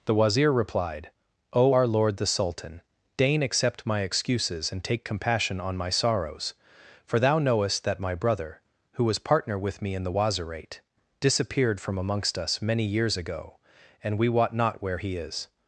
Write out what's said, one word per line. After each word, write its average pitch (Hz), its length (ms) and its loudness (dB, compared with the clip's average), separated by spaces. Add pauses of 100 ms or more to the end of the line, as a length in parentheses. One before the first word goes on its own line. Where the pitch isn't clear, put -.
The 113 100 2
Wazir 110 360 4
replied, 90 600 -2 (420)
"O 127 220 4
our 127 140 4
lord 110 300 2
the 104 100 -2
Sultan, 87 540 -4 (360)
deign 143 260 2
accept - 420 -2
my 107 180 0
excuses 92 680 -2
and 95 100 -6
take 117 220 -2
compassion 104 560 -2
on 92 180 -4
my 90 120 -4
sorrows, 92 640 -2 (520)
for 117 140 0
thou 135 180 4
knowest 117 460 2
that 98 160 -2
my 92 160 -2
brother, 87 460 -2 (320)
who 123 100 0
was 110 160 2
partner 123 400 0
with 95 220 -4
me 98 140 -4
in 92 100 -4
the 90 80 -2
Wazirate, 90 720 -2 (400)
disappeared 127 600 2
from 98 160 -4
amongst 98 440 -2
us - 200 -4
many 113 220 0
years 107 340 0
ago 82 420 -8 (440)
and 104 160 -2
we 117 100 4
wot 117 240 2
not 113 300 0
where 92 160 -2
he 92 180 -4
is. 80 320 -8 (200)